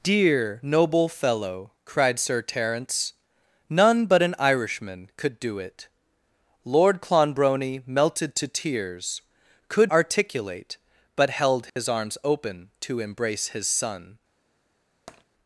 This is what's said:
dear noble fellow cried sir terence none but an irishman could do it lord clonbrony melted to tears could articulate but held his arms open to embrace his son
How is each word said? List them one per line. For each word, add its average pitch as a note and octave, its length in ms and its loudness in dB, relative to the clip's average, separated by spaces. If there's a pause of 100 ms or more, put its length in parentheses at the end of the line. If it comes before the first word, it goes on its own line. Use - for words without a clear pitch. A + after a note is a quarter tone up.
dear D3 600 2
noble D#3+ 460 2
fellow G#2 640 -4 (120)
cried B2+ 360 0
sir B2 200 -2
terence A#2 760 -6 (540)
none A3+ 380 4
but F3+ 160 4
an F3 160 0
irishman A2 800 -2
could C3 240 -6
do G#2+ 180 -4
it - 300 -14 (760)
lord F3 380 4
clonbrony C3+ 840 2
melted C#3+ 520 0
to D3 100 -2
tears G2 760 -6 (440)
could G#3 240 4
articulate C#3 880 0 (400)
but C#3+ 140 4
held C3 360 0
his B2 220 -6
arms A2 340 -4
open G#2 460 -4 (120)
to B2 200 -6
embrace G#2+ 480 -4
his G#2 180 -8
son G2 520 -6 (1300)